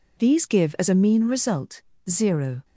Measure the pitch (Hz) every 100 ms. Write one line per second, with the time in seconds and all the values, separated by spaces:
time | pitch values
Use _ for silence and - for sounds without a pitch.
0 | _ _ 233 311 - 208 160 - 185 185
1 | 208 220 226 254 254 180 - - _ _
2 | - - 214 160 135 127 -